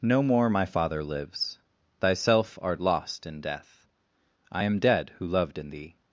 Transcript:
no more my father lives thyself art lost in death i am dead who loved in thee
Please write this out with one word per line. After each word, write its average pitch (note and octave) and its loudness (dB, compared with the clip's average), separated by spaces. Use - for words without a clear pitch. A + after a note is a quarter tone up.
no B2 4
more A#2+ 4
my G2 2
father D#2+ -2
lives D2 -6
thyself A2 2
art F2 -4
lost F2 -2
in D#2 -10
death D2 -10
i G2 -2
am G#2 0
dead G#2+ 2
who F#2+ -8
loved F2 0
in D2 -10
thee D2+ -14